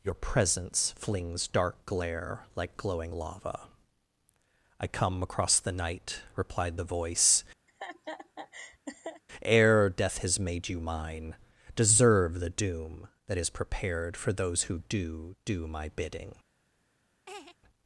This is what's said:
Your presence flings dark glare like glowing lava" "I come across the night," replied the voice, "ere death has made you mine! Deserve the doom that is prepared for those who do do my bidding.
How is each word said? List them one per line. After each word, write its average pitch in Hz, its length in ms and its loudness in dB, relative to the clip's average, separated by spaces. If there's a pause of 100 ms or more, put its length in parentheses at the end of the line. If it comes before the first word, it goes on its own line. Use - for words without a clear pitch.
Your 92 120 -4
presence - 800 0
flings 87 500 -4
dark 90 380 -2
glare 87 680 -4
like 90 200 -6
glowing 85 380 -4
lava" 85 520 -8 (1160)
"I 98 60 -2
come 92 380 0
across - 340 0
the 95 140 -2
night," 90 480 -6 (160)
replied 87 420 -2
the 90 80 -4
voice, 85 580 2 (2000)
"ere 110 480 8
death 92 300 0
has 92 200 0
made 87 300 -2
you 87 120 -4
mine! 80 540 -6 (400)
Deserve 104 680 8
the 85 100 -2
doom 82 580 -6 (200)
that 95 100 -2
is 85 120 -2
prepared 85 680 -4
for - 160 -2
those 92 320 0
who 85 240 -4
do 82 480 -4 (100)
do 85 220 -2
my 78 220 -6
bidding. 90 440 -8 (1500)